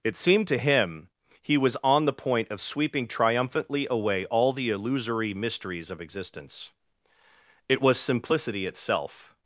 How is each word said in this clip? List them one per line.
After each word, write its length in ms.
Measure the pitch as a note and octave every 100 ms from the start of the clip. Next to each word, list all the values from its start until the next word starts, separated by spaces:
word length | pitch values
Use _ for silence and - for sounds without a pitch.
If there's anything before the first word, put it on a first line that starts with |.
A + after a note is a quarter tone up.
It 140 | - -
seemed 300 | F3 G3+ G#3
to 100 | B2+
him 520 | C#3 C#3 F#2 D#2+ E2+ _ _ _
he 160 | - D3
was 200 | C3 A2+
on 220 | C3+ C#3+
the 80 | D3+
point 380 | - C3+ A#2+ A2
of 100 | G2+
sweeping 460 | - C#3+ D3+ D3 A#2+
triumphantly 800 | - A2+ A#2+ B2+ D#3+ - C#3+ C#3
away 360 | A#2+ G#2 F#2+
all 280 | F#2+ A2+ B2+
the 160 | C3 A#2+
illusory 640 | G2+ A2+ C3+ A2+ A2+ A2
mysteries 560 | G2 A2+ - F#2+ F2 D#2+
of 120 | E2
existence. 720 | E2 G2 F#2 - C#2 - - _ _ _ _ _ _ _ _ _ -
It 140 | C3
was 180 | C3+ B2
simplicity 680 | - B2 - D#3 - G2+
itself. 680 | F#2 - - F#2+ C#2+ - - _